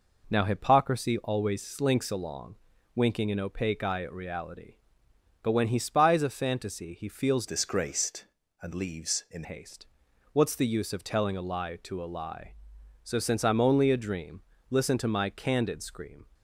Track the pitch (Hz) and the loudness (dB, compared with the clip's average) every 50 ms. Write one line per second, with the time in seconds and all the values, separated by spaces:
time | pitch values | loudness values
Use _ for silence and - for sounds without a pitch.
0 | _ _ _ _ - - 113 107 98 104 101 - - - 135 139 135 - 131 - | _ _ _ _ -6 0 0 2 2 2 -2 -2 6 6 6 6 6 2 -4 -2
1 | - 123 117 110 - - 107 107 104 104 101 95 - - - - 143 135 131 120 | 0 -2 -2 -2 0 -2 0 0 0 0 -2 -2 -6 -12 -6 -2 2 2 2 2
2 | - - 107 95 90 80 71 67 60 - - _ _ _ _ _ _ _ _ 123 | 2 -2 -4 -4 -4 -6 -8 -10 -12 -14 -18 _ _ _ _ _ _ _ _ 2
3 | 120 117 110 - 110 104 101 98 98 101 _ - 117 110 104 - - 98 92 92 | 2 2 2 0 -2 -2 0 -2 -4 -4 _ -2 0 0 0 0 -2 -2 -2 -2
4 | 90 73 - 92 92 90 87 85 82 80 87 85 - - - _ _ _ _ _ | -6 -8 -8 -10 -8 -6 -6 -6 -8 -8 -12 -16 -16 -20 -20 _ _ _ _ _
5 | _ _ _ _ _ _ _ _ - 113 110 120 117 107 123 117 - - - 147 | _ _ _ _ _ _ _ _ -2 2 2 2 2 2 0 -2 -2 0 4 6
6 | 151 165 170 165 147 135 - - 139 131 127 127 - 101 - - 87 82 87 - | 6 6 6 4 2 -2 -2 -2 -2 -2 -2 -2 -4 -8 -8 -8 -12 -12 -10 -10
7 | 107 104 - - - 135 135 127 113 - 82 - - - - 98 82 71 - - | -10 -10 -6 -2 0 2 2 2 0 -2 -4 -4 -2 0 0 0 0 0 -2 -2
8 | - - - - - _ _ _ _ _ _ _ - 87 85 90 98 90 82 80 | -2 -2 -4 -12 -20 _ _ _ _ _ _ _ -12 -8 -6 -6 -6 -6 -6 -8
9 | 80 - - - - _ - 85 78 - - - - - - - - - _ _ | -4 -4 -4 -4 -4 _ -12 -12 -10 -10 -12 -14 -14 -18 -20 -20 -20 -20 _ _
10 | _ _ _ _ _ _ _ 143 151 147 - - 135 117 113 110 98 - - 92 | _ _ _ _ _ _ _ 4 4 4 4 0 0 2 2 0 0 -2 -6 -8
11 | - - - 110 107 101 98 92 90 90 90 90 87 85 85 85 - - 98 90 | -6 -2 0 2 2 2 0 -2 -4 -4 -4 -4 -4 -6 -8 -10 -10 -8 -6 -6
12 | 85 85 87 85 80 82 - - - - - - - - - - - - - - | -6 -6 -6 -8 -8 -8 -10 -12 -14 -16 -18 -18 -20 -20 -20 -20 -20 -20 -20 -20
13 | _ - - 117 - - 117 110 - 117 110 113 120 127 139 139 139 135 131 123 | _ -4 -2 -2 0 0 0 2 4 4 4 6 6 6 6 6 6 4 4 2
14 | 110 104 101 87 78 80 80 - - _ _ _ _ _ 127 131 131 - 131 120 | 0 -4 -4 -4 -4 -10 -14 -16 -18 _ _ _ _ _ 0 0 2 2 0 2
15 | - 117 107 101 98 98 - - - 135 131 127 117 95 80 76 - - - - | 2 0 0 0 0 -2 -4 -4 -2 0 2 2 2 0 -2 -6 -10 -12 -12 -12
16 | 73 71 69 71 71 _ _ _ | -14 -14 -16 -20 -20 _ _ _